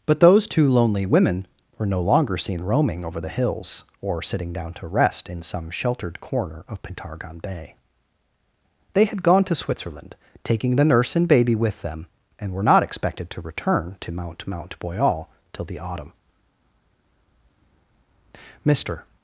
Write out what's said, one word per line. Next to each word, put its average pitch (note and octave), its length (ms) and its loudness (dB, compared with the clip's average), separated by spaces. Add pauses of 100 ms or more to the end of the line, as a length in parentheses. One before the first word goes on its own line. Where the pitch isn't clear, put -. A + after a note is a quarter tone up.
But D3+ 160 2
those G3 280 8
two D3 220 2
lonely A2+ 360 4
women G2+ 400 2 (320)
were A2 80 -2
no F#2+ 160 0
longer G#2+ 360 2
seen E2+ 240 -4
roaming F#2+ 420 0
over E2+ 160 -6
the E2 100 -6
hills, - 540 -4 (180)
or F2 200 -4
sitting E2+ 320 -4
down E2 200 -8
to - 140 -12
rest G#2+ 420 0
in F2 120 -8
some E2 280 -4
sheltered F#2 500 -4
corner E2+ 500 -6
of G#2+ 120 -8
Pentargon D#2+ 600 -12
Bay. F2 340 -10 (1160)
They G#3 120 6
had G3+ 180 -6
gone F#3 220 6
to E3 100 -2
Switzerland, - 600 -6 (280)
taking B2 340 2
the D3 80 6
nurse B2 300 4
and F3 120 4
baby A#2+ 280 6
with A2 260 -2
them, D#2+ 260 -8 (300)
and F#2+ 160 -6
were G2 100 -2
not D3+ 200 6
expected - 460 -4
to - 120 -10
return F2 580 -4
to - 120 -8
Mount E2+ 360 -8
Mount E2+ 320 -8
Boyal F2+ 480 -2 (240)
till F2 140 -8
the E2+ 140 -10
autumn. E2+ 340 -10 (2500)
Mister. C#3+ 420 0 (180)